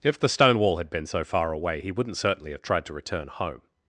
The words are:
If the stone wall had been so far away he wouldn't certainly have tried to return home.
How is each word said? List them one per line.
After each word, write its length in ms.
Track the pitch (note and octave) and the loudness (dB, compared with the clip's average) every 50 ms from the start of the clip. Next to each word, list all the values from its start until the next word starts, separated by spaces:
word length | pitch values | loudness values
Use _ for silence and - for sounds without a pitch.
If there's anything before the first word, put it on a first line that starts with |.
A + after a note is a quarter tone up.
| - | 2
If 160 | C#3+ D3 - | 0 0 2
the 100 | - B2+ | 0 0
stone 280 | - - C#3 B2+ A#2+ | 4 6 6 6 8
wall 200 | A2 G#2 G2+ E2+ | 6 4 2 2
had 120 | E2+ E2+ D2+ | 0 -4 -4
been 160 | - E2 D#2 | -6 -6 -6
so 180 | - - F2 D#2 | -2 -4 -4 -4
far 280 | - - F2+ E2 E2 | 0 0 0 0 0
away 300 | D#2+ D#2 E2+ F2 D#2+ D2 | -2 -2 -2 -2 -4 -4
he 120 | E2 F#2+ | -6 -6
wouldn't 260 | F2+ G#2 A#2+ A#2 F2 | -4 -4 -4 -4 -4
certainly 340 | - - G2+ F#2+ - - D2+ | -2 0 0 0 0 -6 -12
have 100 | D2 C#2+ | -12 -12
tried 240 | - - F#2+ E2+ D#2 | -2 -2 -2 -2 -2
to 80 | - D2+ | -6 -12
return 340 | D2 - - G2 E2 D2 | -12 -8 -6 -6 -6 -6
home. 340 | C#2 - - F#2 E2+ C2 - _ _ _ _ _ | -8 -8 -6 -6 -6 -6 -12 _ _ _ _ _